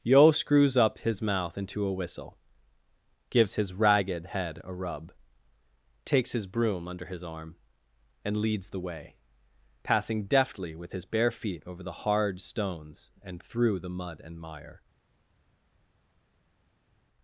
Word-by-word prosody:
Yo 140 +6 +10
screws 145 -3 +4
up 115 -4 +5
his 115 -3 -2
mouth 95 -4 -1
into 100 +1 -3
a 95 - -1
whistle, 95 -2 -7 0.9
gives 115 -5 +4
his 105 -3 -1
ragged 95 -3 +3
head 85 -5 -4
a 95 - -8
rub, 90 -3 -7 0.9
takes 130 -3 +2
his 110 -5 -3
broom 95 -4 -1
under 90 0 -8
his 90 -2 -8
arm, 80 -1 -10 0.7
and 105 +1 -2
leads 105 -2 -1
the 95 - -6
way, 90 -3 -9 0.7
passing 110 -2 +1
deftly 100 -7 +1
with 85 +2 -12
his 95 -2 -6
bare 115 +2 +2
feet 90 -8 -6
over 90 +1 -11
the 95 - -7
hard 105 0 0
stones 90 -7 -6
and 90 -2 -11
through 115 -4 +1
the 90 - -9
mud 90 -3 -8
and 85 +1 -13
mire. 80 -2 -13
95 Hz, 140 wpm, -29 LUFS, 85-110 Hz, 0.9 s, Yo